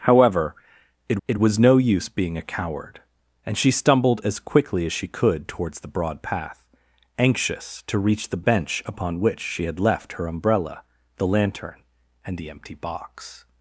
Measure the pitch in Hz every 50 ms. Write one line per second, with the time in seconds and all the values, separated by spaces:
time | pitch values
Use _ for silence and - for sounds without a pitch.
0 | - 123 123 127 127 117 95 87 78 76 - _ _ _ _ _ _ _ _ _
1 | _ - 117 98 _ - 110 104 107 110 107 110 117 127 131 131 127 120 101 90
2 | - - _ - 95 85 82 80 - - - - 90 85 76 71 69 - _ -
3 | _ _ _ _ _ _ _ _ _ - 110 - - 139 127 - - 147 139 131
4 | 123 127 120 107 - 110 98 - _ - - 113 107 - - 90 85 82 - -
5 | - 87 - - - 113 - 76 76 - - - 90 80 - - - 78 - 92
6 | 85 80 78 - - - 101 87 78 76 - _ _ _ _ _ _ _ _ _
7 | _ _ _ - 123 131 117 - - - - - - - - - _ - - 104
8 | 98 107 107 107 - - - 87 87 120 117 98 73 - - - - - 95 -
9 | 92 90 85 87 98 87 - - - - - - 85 82 78 87 98 110 95 -
10 | - - - - 87 82 82 82 82 110 110 98 85 73 73 - _ _ _ _
11 | _ _ _ - 95 92 95 104 104 101 98 - - 82 - _ _ _ _ _
12 | _ _ _ _ _ - 90 85 80 76 76 71 - - 76 71 - 82 82 -
13 | - - _ - - - - - _ _ _ _